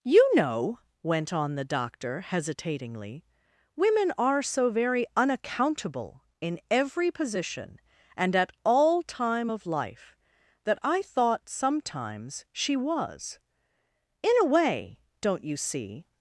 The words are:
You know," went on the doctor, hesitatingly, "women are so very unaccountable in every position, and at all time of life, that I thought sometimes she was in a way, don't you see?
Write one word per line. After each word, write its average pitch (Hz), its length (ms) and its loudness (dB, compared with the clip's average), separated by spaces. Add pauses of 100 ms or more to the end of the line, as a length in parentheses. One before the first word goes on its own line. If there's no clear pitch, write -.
You 440 320 8
know," 147 440 2 (240)
went 160 300 0
on 147 220 -2
the 139 80 -4
doctor, 127 580 -4
hesitatingly, 143 1000 -6 (520)
"women 403 420 2
are 269 240 0
so 254 280 0
very 240 360 0 (100)
unaccountable 247 1080 -2 (160)
in 170 200 -6 (100)
every 277 420 0
position, 180 680 -6 (380)
and 185 180 0
at 185 180 2 (120)
all 311 380 4
time 233 480 -4
of 220 180 -6
life, 135 500 -6 (480)
that 208 180 0
I 349 200 0
thought - 460 0
sometimes 131 1000 -6
she - 240 -2
was 254 640 -4 (840)
in 453 180 4
a 381 40 6
way, 247 540 2 (220)
don't 196 240 0
you 147 120 -4
see? 117 500 -8 (140)